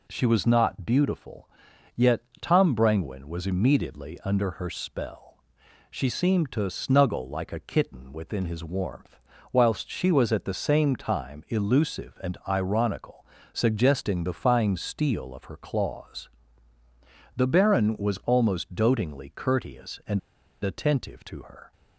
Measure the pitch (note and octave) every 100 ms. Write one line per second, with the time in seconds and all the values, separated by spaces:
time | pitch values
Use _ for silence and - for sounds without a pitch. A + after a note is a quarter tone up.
0 | _ - B2 A2+ A#2 A#2+ A2 - F2 B2+
1 | C#3 - - - _ _ - _ _ -
2 | B2 A#2 _ _ - F3+ F#3+ A2 A2 G#2+
3 | D2 C2+ C#2+ F2 F#2 F#2 A#2+ C#3 D#2+ C#2
4 | C#2+ F2 G2+ G2+ G2 F2+ F2 - - -
5 | C#2 - - _ _ _ _ _ _ -
6 | C3 - F3+ F#3 D#3 - G2 - - C3+
7 | C3+ D#2 C2 D2 E2 E2 - D#3 - B1+
8 | B1+ D#2 E2 G2+ F2+ E2 D#2+ F#2+ E2 -
9 | - _ _ - - B2 A#2+ A2 - -
10 | F#3 D3+ A2+ G#2+ - F#2+ - D3+ D3 B2+
11 | - F2+ C2 D2 - A2 G2+ C3 D#3+ -
12 | - - F2+ F2+ - F#2+ F#2 G#2+ A#2 D#2+
13 | - - _ - - - A#2+ G#2+ B2+ C#3
14 | - F2+ F2 E2+ B2+ A#2+ G#2+ F#2 - -
15 | D3+ F#2+ C2 B1+ - D#2 - A2 F#2 A1+
16 | - - - _ _ _ _ _ _ _
17 | _ - - - C3 E3 G#3 F3 G#2+ A2
18 | G2+ G2 - B2 A2+ F2+ - F#2 A2 B2
19 | E2 C#2 C#2+ - - C3 - B1 - -
20 | - G2+ _ _ _ _ G2 - D3 D3
21 | - - - D2 - - - _ _